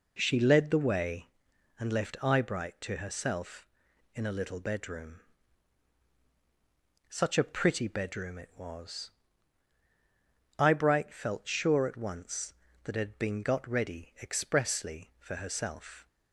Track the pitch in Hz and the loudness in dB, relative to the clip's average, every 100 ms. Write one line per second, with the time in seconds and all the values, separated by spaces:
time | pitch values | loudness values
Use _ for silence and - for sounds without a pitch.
0 | _ - - 123 123 151 151 160 135 95 | _ -4 0 4 8 8 6 2 4 2
1 | 87 85 - _ _ _ _ - 117 110 | 0 -4 -10 _ _ _ _ -6 0 0
2 | 104 - 135 135 120 95 87 _ - 92 | -2 -2 2 4 2 -4 -6 _ -8 -6
3 | 98 - 139 90 87 - _ _ _ _ | -6 -4 -4 -4 -6 -16 _ _ _ _
4 | _ - 107 98 92 92 92 107 - 82 | _ -6 -4 -4 -4 -4 -4 -4 -6 -10
5 | 80 80 _ _ _ _ _ _ _ _ | -10 -18 _ _ _ _ _ _ _ _
6 | _ _ _ _ _ _ _ _ _ _ | _ _ _ _ _ _ _ _ _ _
7 | _ - 170 - 139 - 175 - 113 104 | _ -2 2 2 0 2 2 2 -4 -4
8 | 95 - 92 90 - - 87 82 85 - | -4 -6 -8 -10 -14 -14 -12 -12 -12 -12
9 | - _ _ _ _ _ _ _ _ _ | -14 _ _ _ _ _ _ _ _ _
10 | _ _ _ _ _ - 147 151 151 147 | _ _ _ _ _ 4 6 6 6 4
11 | - - 113 104 - - 165 147 131 117 | 2 -6 -4 -4 -4 0 4 4 2 -2
12 | 110 87 92 - - _ _ _ - 110 | -6 -6 -8 -8 -8 _ _ _ -6 -4
13 | 104 - 110 104 104 131 - 120 107 82 | -4 -2 -2 -2 0 -2 0 -2 -2 -6
14 | - - - - - 147 120 - 82 80 | -14 -16 -6 -6 2 2 2 -4 -6 -12
15 | 92 _ - - 95 - 107 78 - - | -14 _ -10 -8 -6 -4 -6 -8 -16 -20
16 | _ _ _ | _ _ _